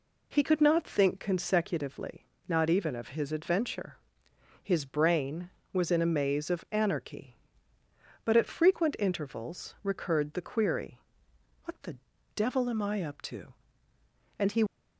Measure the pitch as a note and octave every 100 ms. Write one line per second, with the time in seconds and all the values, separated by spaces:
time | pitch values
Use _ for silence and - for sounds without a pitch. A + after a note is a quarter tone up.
0 | _ _ _ - C#4 D#4 D4 D#4+ - -
1 | F#3+ - - F#3 - F3+ E3 E3 C#3+ -
2 | - - _ _ - E3 D#3+ F3+ F3 A#2+
3 | A#2+ D3 C#3+ D#3 - F3+ A#3+ - - -
4 | _ _ _ _ _ - - E3 C3+ D3
5 | D#3+ E3+ C3+ D#3+ F3+ _ _ F#3 F3 E3+
6 | E3+ D#3 C#3 C#3+ D3+ F3 - G#3+ G#3+ D3
7 | - - C3+ _ _ _ _ _ _ _
8 | - - - A3+ G#3+ - E4+ - D#4 -
9 | G3 F3+ C#3+ A#2 A#2 F3+ - - G3 F#3+
10 | - D#3+ D3+ F3 - - G#3 B2+ C#2+ -
11 | _ _ _ _ _ _ - - - B2+
12 | _ _ _ - A3+ C4 B3 A3 G3+ G#3
13 | D#3+ - - G#2 F2+ - _ _ _ _
14 | _ _ _ - G#3 A3+ G#3+ _ _